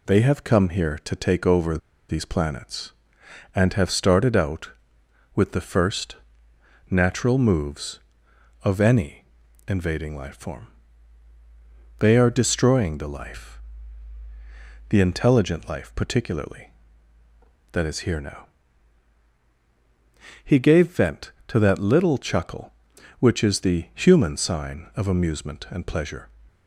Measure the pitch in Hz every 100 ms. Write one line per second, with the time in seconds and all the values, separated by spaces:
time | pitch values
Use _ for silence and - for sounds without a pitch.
0 | - 101 127 143 - 110 92 90 80 73
1 | - 90 - 90 92 90 82 78 _ _
2 | _ 80 - 95 80 65 - - - _
3 | _ _ - - - - 92 98 90 -
4 | 101 90 127 113 76 80 - - _ _
5 | _ _ _ - 95 92 - 95 87 -
6 | - - _ _ _ _ _ _ _ 92
7 | 90 - 123 131 117 85 73 73 - -
8 | _ _ _ _ _ _ 107 95 104 123
9 | 71 - _ _ _ _ - 95 87 78
10 | 78 76 69 - - 65 - _ _ _
11 | _ - - - - - - - - -
12 | 107 120 120 120 113 - 123 131 92 76
13 | 73 71 - - - - - - - -
14 | - - - - - - - - - 104
15 | 90 - 120 127 90 82 - 73 - -
16 | - 127 - 80 - - - _ _ _
17 | _ _ _ _ _ _ _ 90 80 -
18 | - 78 71 - - _ _ _ _ _
19 | _ _ _ _ _ _ _ _ _ _
20 | _ _ - - - 143 147 165 175 -
21 | 87 71 - _ - 113 104 95 98 147
22 | 190 139 - 95 - - - _ _ _
23 | - _ 123 - 107 98 95 85 - -
24 | - 180 82 73 - 82 69 73 - -
25 | 98 90 85 76 76 71 - 95 - 82
26 | 76 67 - - - _